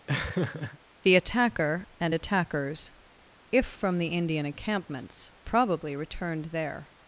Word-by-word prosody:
The 185 -1 +9
attacker 185 -4 +3
and 165 -1 +1
attackers, 160 -4 0 0.6
if 255 0 +6
from 185 -3 -2
the 165 -1 0
Indian 165 -3 0
encampments, 145 - -5
probably 170 - +2
returned 160 +1 -5
there. 160 -2 -5
165 Hz, 100 wpm, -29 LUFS, 155-185 Hz, 0.6 s, The